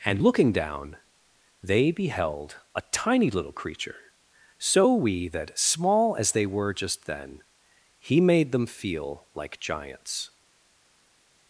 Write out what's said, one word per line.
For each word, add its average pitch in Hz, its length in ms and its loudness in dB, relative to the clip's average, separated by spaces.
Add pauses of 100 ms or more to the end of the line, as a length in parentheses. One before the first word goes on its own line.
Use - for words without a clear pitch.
And 101 200 0
looking 165 300 6
down, 73 440 -4 (640)
they 110 300 4
beheld 82 640 -4 (180)
a - 80 -4 (100)
tiny 233 380 2
little 80 220 -2
creature, - 440 -10 (640)
so 220 360 4
wee 98 340 0
that, 78 300 -8
small 202 580 2
as 110 160 0
they 107 140 2
were 101 260 -2
just - 340 -6
then, 69 380 -10 (540)
he 151 240 2
made 170 300 4
them 123 140 0
feel 76 680 -6
like 76 260 -12
giants. 71 680 -10 (1200)